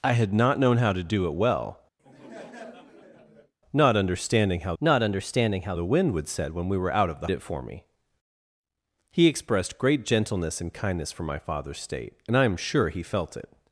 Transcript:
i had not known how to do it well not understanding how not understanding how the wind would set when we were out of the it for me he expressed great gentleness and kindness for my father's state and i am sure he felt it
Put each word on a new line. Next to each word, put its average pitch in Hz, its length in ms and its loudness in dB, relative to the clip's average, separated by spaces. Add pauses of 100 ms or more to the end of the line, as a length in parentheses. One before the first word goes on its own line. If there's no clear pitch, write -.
i 131 100 2
had 113 200 2
not 120 240 4
known 123 200 4
how 117 160 2
to 92 100 -2
do 92 240 0
it 76 80 -2
well 85 440 0 (1900)
not 139 240 6
understanding 95 640 2
how 90 200 -4
not 143 220 4
understanding 104 600 0
how 95 140 -6
the 85 100 -2
wind 143 280 2
would 76 160 -2
set 78 260 -6
when 87 140 -4
we 98 80 0
were 90 160 0
out 95 160 2
of 78 120 -8
the - 100 -4
it 80 100 -2
for 69 220 -8
me - 240 -14 (1200)
he 170 160 6
expressed 110 520 0
great 131 260 2
gentleness 101 560 0
and 85 100 -4
kindness 90 400 -4
for - 120 -10
my 73 160 -4
father's 71 420 -8
state 58 320 -10 (140)
and 117 100 2
i 135 80 4
am 98 120 2
sure 101 340 0
he 85 120 -8
felt 90 320 -4
it - 180 -14 (180)